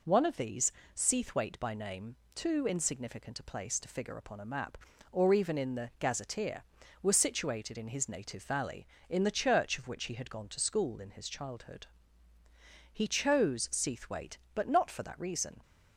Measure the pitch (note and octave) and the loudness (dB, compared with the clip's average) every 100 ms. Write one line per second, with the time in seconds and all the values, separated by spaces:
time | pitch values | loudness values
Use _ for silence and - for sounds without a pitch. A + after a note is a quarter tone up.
0 | - G3+ D#4+ - A2+ A#2 - - - - | 6 4 4 0 -4 0 0 -2 -16 0
1 | - B3+ - C3+ G#2 - A#2+ G#2+ G#2 F#2+ | 2 2 0 0 0 -2 -4 -2 -4 -6
2 | A2 A#2+ _ - E4+ D#4 B3+ F3+ - C3 | -10 -14 _ -4 0 0 2 2 0 -2
3 | A#2+ - - - - A2+ F#2+ - - - | -6 -8 -12 -12 -8 -8 -4 -6 -4 -6
4 | A#2 A2 - G#2 G#2 C#3 A#2 - - - | -6 -8 -10 -10 -6 -6 -6 -10 -20 -20
5 | - F#3 F#3 G3+ F3 D#3 C3 B2 A#2+ - | -4 4 6 6 4 0 0 -2 -6 0
6 | C#3 A#2+ G2 - G#3 - - - - - | 0 0 -4 -4 -4 -6 -12 -20 -20 0
7 | F#3 G3+ - - D#3 A2+ G#2+ A#2 A2+ C3+ | 4 6 4 2 -2 -2 -6 -8 -6 -4
8 | - F2+ G2 G2 - C#3 A2+ - - - | -4 -4 -8 -12 -4 -2 -2 -6 -14 -20
9 | - F3+ G3+ - C4 G#3+ - - B2+ A2+ | -2 2 2 4 6 4 4 -4 -4 -6
10 | - A#2 B2 A2 G#2 - - A3 D#3 G#2+ | -6 -6 -6 -8 -8 -4 0 0 0 -4
11 | G2 - - - C#3 A#2+ - - - - | -10 -10 -10 -8 -8 -10 -12 -14 -16 -20
12 | _ _ - - - - - - - - | _ _ -20 -20 -20 -20 -20 -20 -16 -2
13 | A3 - C#4+ C#4+ F3+ A#2+ - - D3+ A#2 | 0 2 6 6 6 2 -2 0 -2 -4
14 | - F2+ C2+ - - - G#3 E4 - - | -6 -6 -6 -16 -6 -4 4 4 4 -4
15 | E3+ - F3 E3+ - - - - - | -8 -6 -4 -2 -4 -8 -20 -20 -20